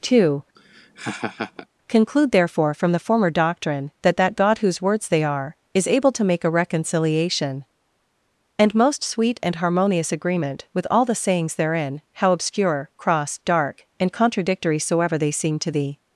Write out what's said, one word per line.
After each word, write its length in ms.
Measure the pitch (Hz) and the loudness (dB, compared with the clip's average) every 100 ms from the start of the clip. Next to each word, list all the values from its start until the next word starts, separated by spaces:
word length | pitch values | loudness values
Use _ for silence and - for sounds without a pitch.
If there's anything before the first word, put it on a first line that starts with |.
Two, 420 | - 247 165 143 - _ _ - _ - - - - - - - - _ - | 4 4 4 0 -6 _ _ -20 _ -14 -12 -8 -10 -8 -10 -10 -20 _ 0
Conclude 440 | 226 220 285 294 | 2 4 2 4
therefore 440 | 196 175 - 151 | 2 2 0 -2
from 160 | 147 175 | 0 0
the 80 | 175 | 0
former 320 | - 226 185 | 0 2 2
doctrine, 600 | 165 165 175 160 143 143 _ | 2 0 -2 -4 -4 -6 _
that 160 | 180 175 | 0 2
that 180 | 185 | 0
God 220 | - 196 220 | 2 0 2
whose 240 | 202 170 | 0 0
words 260 | 190 214 - | -2 -2 0
they 160 | 160 | 0
are, 320 | 151 143 135 - _ | 0 -4 -6 -12 _
is 140 | 190 - | -2 0
able 240 | 254 269 | 2 2
to 120 | 233 | 2
make 200 | 196 175 | 0 2
a 60 | 170 | 0
reconciliation 1160 | 165 175 160 160 170 160 156 175 - 143 135 - _ _ _ _ _ _ _ _ - | 0 0 -2 -2 0 0 0 0 -2 -4 -6 -12 _ _ _ _ _ _ _ _ 2
and 140 | 214 | 2
most 300 | 220 254 285 | 4 2 0
sweet 360 | - - 226 247 | -6 -2 -2 0
and 140 | 175 170 | -4 -2
harmonious 540 | 175 175 196 175 156 | 0 2 2 0 -2
agreement 540 | 156 180 180 139 139 - | -4 -2 -2 -2 -6 -6
with 140 | 185 - | -6 0
all 160 | 214 | 0
the 80 | 247 | 2
sayings 400 | 214 - 180 160 | 0 0 0 -2
therein, 480 | - 160 165 170 143 _ | -2 -2 -2 -4 -8 _
how 180 | - 190 | -2 0
obscure, 580 | 175 - - 190 143 135 _ | 2 -2 -2 0 -2 -6 _
cross, 420 | - 160 147 - | -2 0 -2 -6
dark, 400 | - 170 139 - _ _ | 0 0 0 -6 _ _
and 120 | 185 | -4
contradictory 680 | - 233 220 180 185 170 151 | 0 0 0 -2 -2 -2 -2
soever 360 | - 170 170 | 0 0 0
they 140 | 160 147 | 0 -2
seem 300 | 147 160 151 | -2 -2 -2
to 100 | 170 | -2
thee. 300 | 151 143 143 _ | -2 -4 -8 _